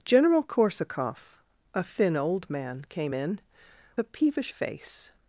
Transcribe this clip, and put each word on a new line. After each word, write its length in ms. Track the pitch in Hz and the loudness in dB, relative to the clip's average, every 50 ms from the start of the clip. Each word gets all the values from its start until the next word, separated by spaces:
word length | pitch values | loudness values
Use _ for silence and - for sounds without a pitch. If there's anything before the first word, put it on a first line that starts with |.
| _ | _
General 380 | - 247 254 294 339 339 320 285 | 6 6 6 8 6 4 2 2
Korsakoff, 1000 | - - 240 220 202 - - - _ - - 131 117 - - - - _ _ _ _ _ _ _ _ - | 0 2 2 2 2 2 -4 -6 _ -4 -4 -4 -4 -6 -8 -20 -20 _ _ _ _ _ _ _ _ -6
a 100 | 185 180 | -6 -6
thin 340 | - - - 208 180 160 | -4 0 2 2 2 2
old 320 | 147 139 160 180 190 - - | 0 0 -2 -2 -4 -4 -6
man, 360 | 147 143 135 127 127 131 147 _ | -6 -6 -6 -8 -10 -10 -14 _
came 260 | - 180 151 143 | -8 -6 -6 -4
in, 280 | 131 131 139 160 208 196 _ _ _ _ - - - - - _ _ - | -4 -4 -4 -4 -6 -6 _ _ _ _ -20 -20 -20 -20 -20 _ _ -6
a 40 | 226 | -6
peevish 480 | _ - - 311 302 285 294 254 - | _ -2 0 0 2 2 -2 -6 -6
face. 640 | - - - 110 - - - - - - - - _ _ _ | -6 -6 -6 -6 -6 -10 -12 -14 -12 -12 -14 -16 _ _ _